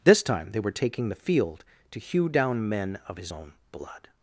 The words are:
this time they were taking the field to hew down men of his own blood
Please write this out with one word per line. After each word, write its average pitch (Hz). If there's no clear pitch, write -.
this 196
time 92
they 113
were 101
taking 120
the 98
field 104
to -
hew 175
down 131
men 101
of 92
his 90
own 78
blood -